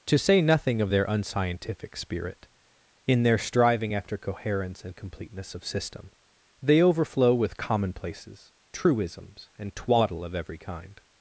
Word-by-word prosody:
To 150 - +5
say 195 +5 +5
nothing 150 -8 +3
of 100 -2 -1
their 100 0 +3
unscientific 100 -3 -5
spirit, - - -8 0.6
in 125 -2 +3
their 115 -1 +5
striving 115 -1 +2
after 105 +1 -5
coherence 95 -2 -6
and 90 0 -12
completeness 95 +1 -13
of - - -13
system, - - -7 0.5
they 150 +4 +6
overflow 155 -8 +4
with 110 -4 -2
commonplaces, 95 -5 -6 0.2
truisms, - - -2
and 100 -1 -11
twaddle 110 -8 +1
of 85 +1 -9
every 85 -2 -7
kind. 95 +4 -14
105 Hz, 140 wpm, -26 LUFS, 95-120 Hz, 0.6 s, they